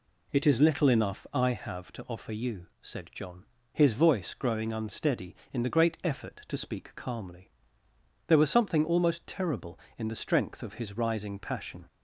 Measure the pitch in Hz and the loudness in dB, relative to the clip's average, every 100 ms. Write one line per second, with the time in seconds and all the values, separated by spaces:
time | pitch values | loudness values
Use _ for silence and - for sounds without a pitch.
0 | _ _ _ 139 151 120 160 147 143 117 | _ _ _ 2 4 6 4 6 4 6
1 | 104 95 - 135 127 123 113 90 90 - | 2 -2 -6 0 0 0 -6 -8 -10 -14
2 | 123 113 - 110 123 98 87 _ - 101 | -8 -8 -6 -4 -4 -6 -12 _ -10 -10
3 | 87 - 95 90 - _ _ - 143 107 | -10 -10 -10 -10 -20 _ _ 4 4 6
4 | 165 113 - - 123 110 110 110 110 - | 4 4 -2 -4 -2 0 -2 -2 -4 -2
5 | 151 120 98 - _ 123 120 160 170 - | -2 -2 -8 -14 _ -4 0 2 2 0
6 | 170 135 - - - 139 - 98 - - | -4 -4 -8 -14 -8 -8 -4 -8 -8 -10
7 | - 117 95 87 92 _ _ _ _ _ | -6 -6 -8 -12 -20 _ _ _ _ _
8 | _ _ - 156 151 240 220 156 160 175 | _ _ 2 4 6 4 4 2 4 4
9 | 170 165 - - 185 110 85 87 - - | 2 0 -10 -4 -2 -2 -6 -14 -20 -6
10 | 110 113 - 156 101 - 107 - 104 101 | -4 -4 0 0 0 -8 -10 -6 -6 -2
11 | 113 113 101 101 - 120 - - 85 _ | -2 -2 -4 -8 -6 -8 -8 -14 -16 _